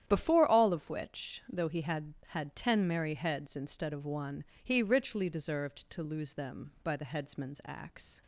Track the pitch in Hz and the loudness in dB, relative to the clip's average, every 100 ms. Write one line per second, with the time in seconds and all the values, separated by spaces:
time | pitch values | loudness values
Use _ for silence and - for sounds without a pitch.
0 | _ 202 - 330 320 226 220 165 - - | _ 2 6 6 8 8 8 4 -2 -6
1 | - - - - - 180 165 165 151 156 | -6 -8 -10 -12 -8 -2 0 0 -2 -2
2 | 151 - - 165 147 - 247 220 180 170 | -4 -14 -8 -6 -6 -2 2 4 4 2
3 | 156 151 165 143 143 139 139 - 156 147 | -2 -2 -2 -2 -4 -8 -8 -4 -4 -4
4 | 143 147 143 143 - - - 254 202 262 | -4 -4 -4 -8 -12 -16 0 2 4 2
5 | - 214 185 156 156 147 143 - - - | 2 -2 -2 -2 -2 -2 -4 -8 -10 -8
6 | 156 156 147 - 135 156 143 - 170 143 | -4 -4 -4 -6 -8 -8 -12 -8 -4 -4
7 | 127 151 139 - 135 147 - - 160 - | -4 -6 -4 -6 -6 -8 -12 -12 -12 -8
8 | - - | -8 -8